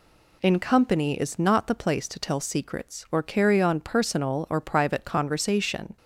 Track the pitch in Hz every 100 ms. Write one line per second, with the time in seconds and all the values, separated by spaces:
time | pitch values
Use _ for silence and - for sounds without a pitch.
0 | _ _ _ _ 185 180 - 254 247 165
1 | 147 - 143 - 175 220 - 226 - 135
2 | - - - 143 - 151 - - - -
3 | - 160 156 - 202 202 180 160 - 233
4 | 226 156 135 139 165 156 - 156 147 143
5 | - 156 147 151 - 208 - - - -